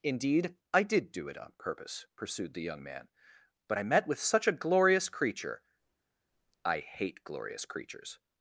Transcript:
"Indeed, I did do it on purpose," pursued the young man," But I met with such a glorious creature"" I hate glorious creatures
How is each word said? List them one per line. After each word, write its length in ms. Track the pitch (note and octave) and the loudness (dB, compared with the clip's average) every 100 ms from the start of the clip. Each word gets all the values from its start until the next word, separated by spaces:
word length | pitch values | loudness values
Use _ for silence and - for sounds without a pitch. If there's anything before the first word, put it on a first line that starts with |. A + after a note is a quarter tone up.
"Indeed, 520 | D3+ B2+ C3+ D3+ F3+ - _ | -2 0 2 2 2 -8 _
I 100 | F#3 | 2
did 280 | G3+ G#3+ F2+ | 6 2 2
do 160 | F2 C#2+ | -8 -8
it 100 | - | -10
on 160 | - _ | -14 _
purpose," 500 | - - - - - | -6 -6 -8 -12 -14
pursued 380 | - G2+ - F2 | -12 -8 -6 -6
the 80 | E2+ | -4
young 220 | E2 D2+ | -6 -6
man," 260 | C#2 C2+ - _ - - _ _ _ | -10 -12 -14 _ -20 -20 _ _ _
But 120 | G#2 | -2
I 60 | |
met 240 | G#2 D3+ - | 4 2 2
with 120 | C3+ | -2
such 280 | - A3 A3 | 2 2 2
a 60 | |
glorious 560 | D#3+ D#3+ F#3 F#3 F#3+ - | 0 2 6 6 4 0
creature"" 540 | - B2+ - C#2 A1+ _ _ _ _ _ _ _ _ _ _ | -2 -2 -2 -8 -10 _ _ _ _ _ _ _ _ _ _
I 160 | F2 D#2+ | -2 -2
hate 440 | - - F#2+ - | -4 -4 -4 -4
glorious 420 | - D2 G#1+ A1 - | -12 -10 -8 -10 -8
creatures 520 | - - - - - _ _ | -10 -10 -14 -16 -18 _ _